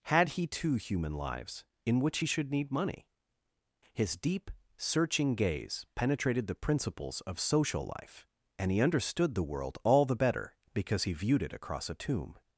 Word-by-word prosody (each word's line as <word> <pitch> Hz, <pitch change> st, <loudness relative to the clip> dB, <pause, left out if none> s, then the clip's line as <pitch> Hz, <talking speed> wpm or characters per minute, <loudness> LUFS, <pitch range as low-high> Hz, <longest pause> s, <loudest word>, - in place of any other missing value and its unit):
Had 165 Hz, +2 st, +6 dB
he 170 Hz, +3 st, -2 dB
two 155 Hz, -2 st, 0 dB
human 85 Hz, -9 st, -2 dB
lives 65 Hz, -4 st, -6 dB, 0.2 s
in 120 Hz, +2 st, +4 dB
which 150 Hz, +4 st, +1 dB
he 165 Hz, -, +1 dB
should 155 Hz, -3 st, 0 dB
need 145 Hz, -1 st, -1 dB
money? 135 Hz, -, -2 dB, 0.9 s
His 85 Hz, -, 0 dB
deep, 180 Hz, -, -2 dB, 0.3 s
searching 155 Hz, -5 st, +2 dB
gaze 95 Hz, -9 st, -1 dB
penetrated 125 Hz, -2 st, +1 dB
the 95 Hz, -, -3 dB
principles 100 Hz, -, -2 dB
of 90 Hz, -2 st, -9 dB
social 150 Hz, +5 st, +2 dB
life, -, -, -17 dB, 0.3 s
and 95 Hz, -1 st, 0 dB
he 100 Hz, +3 st, +3 dB
understood 165 Hz, +4 st, +2 dB
the 90 Hz, -, +1 dB
world 70 Hz, -3 st, -6 dB
all 135 Hz, +6 st, +8 dB
the 130 Hz, -1 st, +1 dB
better 125 Hz, -1 st, +1 dB, 0.2 s
because -, -, 0 dB
he 95 Hz, -, 0 dB
viewed 110 Hz, -, +2 dB
it -, -, -6 dB
across -, -, -6 dB
a -, -, -6 dB
tomb. -, -, -4 dB
130 Hz, 170 wpm, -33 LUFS, 95-150 Hz, 0.9 s, all